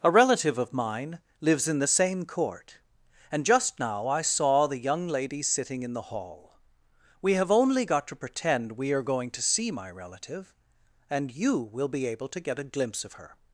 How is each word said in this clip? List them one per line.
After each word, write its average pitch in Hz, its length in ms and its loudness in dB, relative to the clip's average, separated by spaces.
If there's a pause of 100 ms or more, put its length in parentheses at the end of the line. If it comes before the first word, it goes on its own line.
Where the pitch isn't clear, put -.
"A 165 60 6
relative 202 480 6
of 123 160 -2
mine 127 460 -4 (220)
lives 151 260 4
in 156 100 0
the 139 100 0
same 185 380 2
court, - 540 -6 (520)
and 151 140 -2
just 240 340 2
now 110 280 -2
I 151 160 0
saw 143 420 4
the 139 160 -4
young 156 260 -2
lady 143 360 -4
sitting 131 400 -2
in 123 100 -6
the 117 160 -8
hall. 90 480 -12 (640)
We 190 140 2
have 185 160 2
only 254 340 4
got 147 220 0
to - 80 -10
pretend 123 560 -2
we 135 220 -2
are 135 100 2
going 127 260 -2
to 120 140 -8
see 226 260 0
my 98 220 -8
relative, 92 640 -12 (520)
and 143 240 -2
you 185 280 2
will 120 300 -4
be 131 180 -2
able 120 220 -6
to - 100 -8
get 139 180 -4
a 143 60 -6
glimpse 127 420 -4
of 104 100 -12
her." - 220 -18 (180)